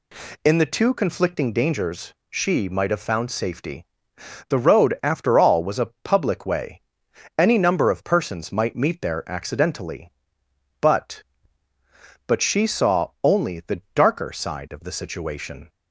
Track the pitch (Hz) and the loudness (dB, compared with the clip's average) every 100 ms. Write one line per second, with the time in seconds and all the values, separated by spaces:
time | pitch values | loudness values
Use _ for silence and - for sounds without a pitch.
0 | _ - - - 151 165 156 - 233 254 | _ -20 -18 0 2 4 0 2 0 2
1 | 190 - 175 175 127 107 147 120 87 85 | -4 0 -2 0 -2 0 0 0 -4 -6
2 | - _ _ - - 160 98 95 98 104 | -14 _ _ -8 -2 -2 -2 -2 -2 -2
3 | - 113 123 - 98 85 82 71 - _ | -2 -4 -4 -6 -6 -6 -12 -12 -16 _
4 | _ _ - - - 131 131 220 139 - | _ _ -20 -20 -4 2 4 6 4 2
5 | 143 160 127 120 165 85 87 104 117 _ | -4 -2 2 4 6 4 0 -4 -4 _
6 | - 196 135 92 95 82 62 76 _ _ | 0 0 2 -4 -2 -4 -4 -14 _ _
7 | _ - - - 185 233 175 180 117 90 | _ -20 -8 2 4 4 2 4 2 2
8 | - 175 - 90 80 101 113 - 143 175 | 0 0 0 -10 -4 -2 -2 0 -2 -2
9 | 90 80 - 90 - 120 165 - 87 69 | -4 -4 -6 -10 -6 0 0 -2 -10 -10
10 | 85 _ _ _ _ _ _ _ 156 123 | -14 _ _ _ _ _ _ _ 2 2
11 | - - _ _ _ _ _ _ _ _ | -2 -20 _ _ _ _ _ _ _ _
12 | - _ - 113 - 196 220 - 113 92 | -20 _ -2 -2 0 0 -2 0 2 2
13 | 82 _ 147 202 117 85 - 85 _ - | -2 _ 2 2 -2 -8 -6 -8 _ 2
14 | 185 - 71 - 90 73 73 80 82 - | 2 2 -8 -6 -8 -8 -10 -12 -12 -10
15 | 82 - 80 73 - 65 - _ _ | -10 -6 -6 -8 -10 -14 -18 _ _